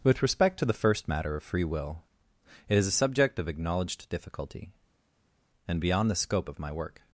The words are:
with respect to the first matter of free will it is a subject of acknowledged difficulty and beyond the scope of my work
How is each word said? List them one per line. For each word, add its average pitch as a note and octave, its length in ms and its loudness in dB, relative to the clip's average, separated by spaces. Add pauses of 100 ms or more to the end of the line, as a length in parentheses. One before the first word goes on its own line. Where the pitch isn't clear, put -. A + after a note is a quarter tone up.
with B2+ 200 4
respect F#3 360 2
to D3+ 60 0
the A2+ 80 2
first - 340 2
matter D2+ 280 -2
of D2+ 80 -8
free F2+ 200 -2
will D2+ 380 -4 (680)
it G#2 100 4
is G2 100 4
a G2 40 -2
subject C3+ 460 2
of E2+ 100 -4
acknowledged E2+ 600 -4
difficulty - 640 -8 (920)
and E2+ 140 -2
beyond F#2 320 2
the F#2+ 40 -2
scope - 340 -4
of C#2+ 120 -12
my D2 120 -6
work D#2 320 -10 (160)